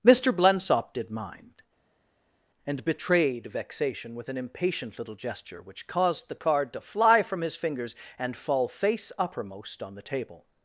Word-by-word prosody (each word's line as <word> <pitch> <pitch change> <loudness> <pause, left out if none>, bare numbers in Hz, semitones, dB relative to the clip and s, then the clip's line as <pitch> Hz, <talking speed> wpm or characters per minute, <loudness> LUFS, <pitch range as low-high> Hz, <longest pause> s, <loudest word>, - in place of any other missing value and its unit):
Mister 255 +2 +9
Blensop 190 - +4
did - - -6
mind, 110 -5 -11 1.0
and 140 +1 -6
betrayed 155 -6 +2
vexation 115 0 -3
with 120 +2 -9
an 130 - -5
impatient 130 - -3
little 110 -2 -9
gesture - - -8
which - - -11
caused 175 -2 +1
the - - -6
card 145 -6 0
to - - -8
fly 225 0 +6
from 190 -4 -5
his 165 - +2
fingers 125 -8 -4 0.2
and 125 -1 -4
fall 135 -4 0
face 210 - 0
uppermost 100 - -5
on 100 - -10
the 100 - -13
table. 135 -2 -7
145 Hz, 160 wpm, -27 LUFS, 120-185 Hz, 1.0 s, Mister